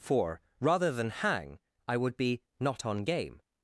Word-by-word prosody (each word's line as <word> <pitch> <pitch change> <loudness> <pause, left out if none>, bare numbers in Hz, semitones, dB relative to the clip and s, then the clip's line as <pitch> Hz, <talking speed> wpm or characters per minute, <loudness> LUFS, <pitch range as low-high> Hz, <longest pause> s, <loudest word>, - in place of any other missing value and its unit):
For, 80 0 +1 0.2
rather 170 +5 +4
than 115 -3 -2
hang, 70 -8 0 0.3
I 120 - +1
would 125 0 0
be 125 -2 +1 0.2
Not 130 -3 -1
on 105 -1 -2
game. - - -2
120 Hz, 165 wpm, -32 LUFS, 105-130 Hz, 0.3 s, rather